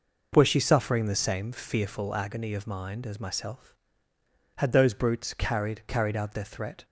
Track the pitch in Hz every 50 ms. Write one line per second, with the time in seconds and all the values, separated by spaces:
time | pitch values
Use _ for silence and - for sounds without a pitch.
0 | _ _ _ _ _ _ - 156 139 - - 143 - - 160 131 - - 127 117
1 | 110 104 98 - - - 95 92 101 117 123 - - - - 110 104 98 - -
2 | 104 98 101 104 98 104 - 117 113 110 104 101 98 113 101 92 92 95 101 120
3 | 123 113 101 101 110 92 - - - 107 120 - - - _ _ _ _ _ _
4 | _ _ _ _ _ _ _ _ _ _ _ - 143 127 113 135 131 127 104 -
5 | 131 117 117 117 - - - - - - 120 107 104 107 110 - - - - 120
6 | 110 107 107 110 104 107 - 107 101 - - - 107 113 - - - _